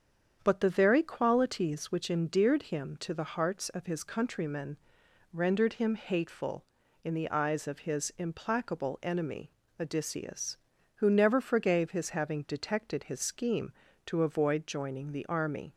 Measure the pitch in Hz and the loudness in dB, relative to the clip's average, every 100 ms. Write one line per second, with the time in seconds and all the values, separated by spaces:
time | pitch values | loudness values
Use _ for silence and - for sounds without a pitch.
0 | _ _ _ _ - 190 196 180 196 269 | _ _ _ _ 0 4 2 6 6 6
1 | 320 - 233 240 254 - 170 147 - 175 | 2 0 4 4 2 0 -2 -2 -4 -4
2 | - 170 165 185 214 294 - 156 143 151 | 0 -2 2 4 4 2 0 -6 -6 -10
3 | - 165 156 - 165 202 - 180 - 156 | -8 -6 -6 -2 -2 -2 -8 -8 -6 -6
4 | - 226 240 - 156 147 143 147 _ _ | -4 -4 -2 -2 -4 -4 -8 -10 _ _
5 | _ _ _ 165 175 196 220 - 220 214 | _ _ _ 0 2 4 2 2 -2 -2
6 | - 180 165 - 135 - _ _ _ _ | -2 -2 -2 -6 -6 -6 _ _ _ _
7 | 160 160 160 151 147 151 147 143 170 147 | -4 -4 0 0 0 0 -4 -8 -4 -2
8 | - - 170 160 - 226 - 165 135 139 | -4 -6 -6 -6 -2 -2 -2 -4 -4 -4
9 | 170 175 156 - 151 _ _ - 160 156 | -4 -2 -2 -6 -12 _ _ -8 -4 -2
10 | - - - - - - _ _ _ _ | -4 -8 -10 -8 -10 -10 _ _ _ _
11 | 208 202 214 254 - 226 196 175 165 185 | 4 8 8 6 2 2 4 2 2 -2
12 | - 175 151 151 143 147 - 214 - 143 | -4 -4 -2 -4 -4 -6 -2 -4 -2 -6
13 | - 135 - - 240 185 - _ _ _ | -6 -6 -6 -4 -2 -2 -4 _ _ _
14 | - 170 160 156 147 151 151 151 139 135 | -4 0 0 2 2 2 -2 -6 -6 -6
15 | 147 143 - 165 156 139 - | -6 -8 -2 -2 0 -2 -8